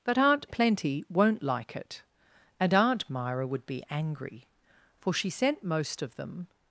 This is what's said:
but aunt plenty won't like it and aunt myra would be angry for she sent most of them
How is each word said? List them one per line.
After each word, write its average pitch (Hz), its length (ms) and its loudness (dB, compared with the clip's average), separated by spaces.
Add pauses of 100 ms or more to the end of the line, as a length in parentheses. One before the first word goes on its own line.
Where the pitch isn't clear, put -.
but 240 140 0
aunt 285 340 4
plenty 190 580 2
won't 208 340 2
like 123 320 -4
it - 280 -12 (560)
and 185 140 4
aunt 220 360 4
myra 127 360 -2
would 131 200 -4
be - 240 -6
angry 147 560 -6 (540)
for 185 140 -2
she - 160 -2
sent 269 340 -2
most 160 380 -2
of 135 140 -8
them 175 320 -10 (240)